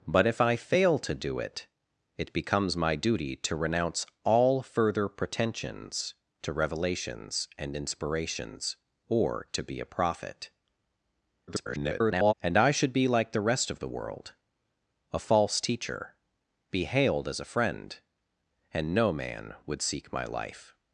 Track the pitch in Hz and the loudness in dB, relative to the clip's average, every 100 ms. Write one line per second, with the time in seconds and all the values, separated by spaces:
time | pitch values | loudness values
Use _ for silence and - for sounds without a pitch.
0 | - 92 107 - 120 117 - 180 185 156 | 4 4 4 4 2 2 2 4 4 2
1 | - 73 - 64 53 - - _ _ _ | -2 -4 -2 -4 -6 -10 -16 _ _ _
2 | _ - 82 85 - 101 98 85 80 76 | _ -8 -4 -4 0 2 2 2 2 2
3 | 110 107 69 65 - 78 80 85 85 - | 0 0 -2 -4 -4 -2 0 0 0 -2
4 | - _ 104 117 127 135 - - 110 104 | -8 _ 4 6 6 2 -2 2 2 2
5 | 101 - 92 - 113 - - 76 101 - | -2 -2 -4 0 -2 -2 -8 -10 -10 -8
6 | - - _ _ - 73 78 80 90 90 | -8 -12 _ _ -6 0 0 2 0 -2
7 | - 57 52 - - - 71 71 71 - | -6 -10 -8 -8 -8 -8 -6 -6 -6 -4
8 | 76 80 80 - 57 - - - _ _ | -2 -2 -2 -6 -8 -8 -8 -10 _ _
9 | _ 117 78 57 - - 64 65 62 - | _ 2 2 0 -6 -8 -6 -8 -6 0
10 | 87 82 - - - _ _ _ _ _ | 0 0 -10 -12 -16 _ _ _ _ _
11 | _ _ _ _ - - - 73 71 - | _ _ _ _ -8 -6 -4 -4 -4 2
12 | 110 90 104 110 87 90 127 147 139 127 | 2 4 4 4 2 4 4 4 0 2
13 | 127 120 110 113 104 127 - - 67 62 | 4 2 2 0 0 0 -2 -6 -6 -6
14 | 55 50 - _ _ _ _ _ _ _ | -8 -10 -14 _ _ _ _ _ _ _
15 | _ - - 110 104 - - 120 - 57 | _ -6 4 4 4 0 -2 -4 -4 -8
16 | - _ _ _ _ _ _ 95 82 131 | -10 _ _ _ _ _ _ -2 0 2
17 | 131 76 69 67 - 117 113 57 50 - | 4 2 -2 -6 -4 -2 0 -2 -10 -16
18 | _ _ _ _ _ _ _ - 80 95 | _ _ _ _ _ _ _ -4 0 2
19 | 113 76 64 53 53 53 - 73 - 71 | 2 0 -6 -8 -12 -14 -6 -4 -4 -6
20 | - 65 60 58 55 - - _ _ | -6 -6 -4 -6 -8 -10 -20 _ _